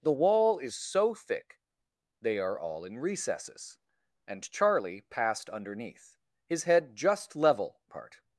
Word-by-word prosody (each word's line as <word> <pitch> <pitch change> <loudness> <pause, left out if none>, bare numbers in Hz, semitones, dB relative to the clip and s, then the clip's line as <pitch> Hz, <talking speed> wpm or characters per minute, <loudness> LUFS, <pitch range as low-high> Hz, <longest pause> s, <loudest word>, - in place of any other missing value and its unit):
The 155 - +4
wall 215 +9 +5
is - - -8
so 210 +4 +1
thick 470 - -7 0.6
they 105 -2 0
are 95 -1 -2
all 80 -1 -7
in 105 +5 -12
recesses, 205 - -5 0.5
and - - -11
Charlie 200 - +1
passed 110 +1 -2
underneath, 100 -1 -11 0.3
his 165 -1 -2
head 170 -9 +4
just 200 - 0
level 160 - +3
part. - - -16
170 Hz, 135 wpm, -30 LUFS, -, 0.6 s, wall